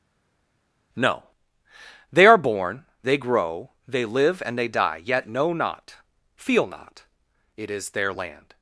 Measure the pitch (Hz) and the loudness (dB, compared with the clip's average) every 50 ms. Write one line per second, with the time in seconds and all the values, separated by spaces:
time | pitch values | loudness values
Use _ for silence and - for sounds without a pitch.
0 | _ _ _ _ _ _ _ _ _ _ _ _ _ _ _ _ _ _ _ - | _ _ _ _ _ _ _ _ _ _ _ _ _ _ _ _ _ _ _ -2
1 | 123 117 76 - - _ _ _ _ _ _ _ _ _ - - - - - - | 0 0 0 -2 -10 _ _ _ _ _ _ _ _ _ -20 -20 -20 -20 -20 -20
2 | _ _ - 160 185 220 233 202 135 123 107 98 92 87 101 135 - _ _ _ | _ _ 4 8 10 10 8 8 4 -2 -2 -2 -2 -4 -6 -8 -14 _ _ _
3 | - 123 143 147 120 123 123 107 87 82 82 87 120 - _ _ _ - 120 127 | -2 -2 -2 -2 0 0 0 0 0 -2 -6 -10 -12 -16 _ _ _ -6 -4 -4
4 | 120 107 110 131 139 160 185 185 - 123 120 123 120 117 107 113 98 85 78 80 | -4 -2 0 2 2 2 0 -2 -8 -6 -4 -4 -4 -2 0 0 0 0 -2 -8
5 | 87 110 127 131 - 110 110 131 147 170 170 160 127 95 - - _ - - - | -6 -4 -4 -4 -4 -4 -4 -4 -2 -2 -2 -4 -4 -6 -6 -10 _ -20 -20 -20
6 | _ _ _ _ _ _ _ _ - - 254 208 139 95 82 - - - _ - | _ _ _ _ _ _ _ _ -4 0 2 2 0 0 -8 -18 -20 -20 _ -20
7 | _ _ _ _ _ _ _ _ _ _ _ - 107 98 104 101 92 - - 107 | _ _ _ _ _ _ _ _ _ _ _ -14 -10 -8 -8 -8 -8 -8 -6 -4
8 | 98 98 92 90 92 82 73 73 _ _ - _ | -4 -4 -4 -8 -10 -12 -14 -20 _ _ -20 _